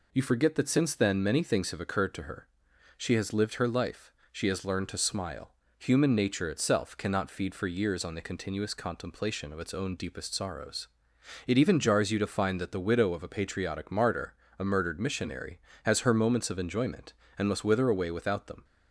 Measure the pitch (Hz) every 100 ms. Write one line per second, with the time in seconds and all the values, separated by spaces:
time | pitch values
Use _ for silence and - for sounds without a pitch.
0 | _ 131 - 120 156 156 - 151 160 -
1 | 107 98 98 135 170 104 90 82 85 -
2 | 95 - 71 - - _ _ _ _ _
3 | - 113 101 107 110 - 123 120 113 -
4 | - _ _ - 101 95 95 95 95 95
5 | - 107 87 62 - _ _ _ - 131
6 | 147 110 98 - 82 73 - 107 - -
7 | 101 98 87 - 95 - 95 87 104 90
8 | 90 80 - 90 - 98 101 - - 85
9 | 87 - 107 - 73 76 82 80 95 87
10 | 87 - - - 98 73 71 - - _
11 | _ _ - - - 127 156 165 117 104
12 | 98 107 101 - 95 92 90 98 92 120
13 | 101 85 85 - 98 - 90 76 - 98
14 | 117 - - _ _ - 98 98 87 80
15 | 123 - 80 65 - 90 _ - - 107
16 | 127 110 110 120 - 95 87 101 123 -
17 | - _ _ - 101 95 107 107 131 95
18 | 87 85 101 101 - - _ _ _